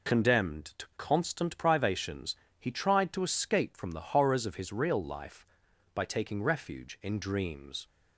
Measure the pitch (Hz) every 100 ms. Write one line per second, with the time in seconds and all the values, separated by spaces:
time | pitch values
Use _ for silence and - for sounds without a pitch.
0 | - 120 113 120 92 76 - - - -
1 | - 160 170 - 175 - 165 156 117 90
2 | - 71 - - _ _ 135 131 190 196
3 | 185 - 180 - - 202 131 - 95 80
4 | - 143 139 131 110 82 92 104 165 120
5 | 73 71 71 - _ _ _ _ _ -
6 | 92 113 107 104 113 156 - 67 64 -
7 | 98 104 98 98 90 71 69 67 - _
8 | _